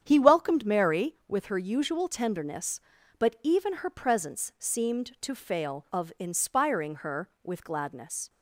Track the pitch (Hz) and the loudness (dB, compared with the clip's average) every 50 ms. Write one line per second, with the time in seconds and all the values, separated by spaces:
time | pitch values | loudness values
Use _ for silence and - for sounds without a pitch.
0 | _ - 294 294 247 220 208 339 - - 339 294 220 208 208 208 196 165 156 170 | _ 4 4 8 10 10 8 8 4 0 0 0 2 2 2 4 4 4 2 2
1 | 233 320 _ _ _ - 202 196 - - 202 185 185 190 226 269 294 - 330 330 | -2 -2 _ _ _ -4 -4 -4 -4 -4 -6 -4 -4 -2 -2 -2 -2 -2 -2 -4
2 | 370 349 - - 240 226 208 170 147 147 151 156 - - - - _ _ _ _ | -4 -4 -4 -4 -2 -2 -2 -2 -4 -6 -8 -8 -8 -8 -8 -10 _ _ _ _
3 | _ _ _ _ 233 226 - _ - 302 339 381 - 415 370 - - 359 _ - | _ _ _ _ 0 0 0 _ 0 2 2 2 2 -2 -6 -4 -6 -8 _ -2
4 | - 262 233 208 160 143 - - - - _ _ - - - 233 233 233 240 240 | 0 0 2 2 0 -6 -8 -8 -10 -10 _ _ -6 -4 -2 -2 -2 -2 -2 -4
5 | 247 - - _ - - 262 - - - 185 170 156 143 139 143 - _ - 185 | -6 -8 -10 _ -10 -10 -10 -10 -6 -4 -4 -2 -2 -4 -6 -8 -10 _ -4 -4
6 | 170 165 - _ 185 175 175 - - - - 262 285 302 262 175 151 151 156 143 | -4 -6 -8 _ -8 -4 -2 -4 -4 0 0 0 2 2 0 -2 -2 -6 -8 -8
7 | - 156 139 147 185 _ _ _ _ 180 180 - - - 160 147 143 143 - 123 | -8 -6 -6 -6 -8 _ _ _ _ -8 -8 -8 -8 -6 -4 -4 -4 -6 -8 -14
8 | 117 - - - - - _ _ | -14 -12 -10 -12 -12 -12 _ _